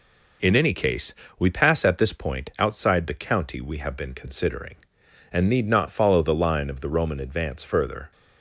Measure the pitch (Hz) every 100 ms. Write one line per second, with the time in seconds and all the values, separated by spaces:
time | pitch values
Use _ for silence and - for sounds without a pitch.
0 | _ _ _ _ 95 117 156 92 67 60
1 | - - - _ 92 - 147 160 95 90
2 | 110 - - 65 65 - 107 - 107 90
3 | 78 73 - 110 78 64 65 76 71 65
4 | 69 65 69 - 87 - - - _ _
5 | _ _ _ 87 92 127 107 110 82 -
6 | 104 90 80 80 85 78 69 67 71 80
7 | 82 69 65 80 80 - - 87 65 -
8 | - _ _ _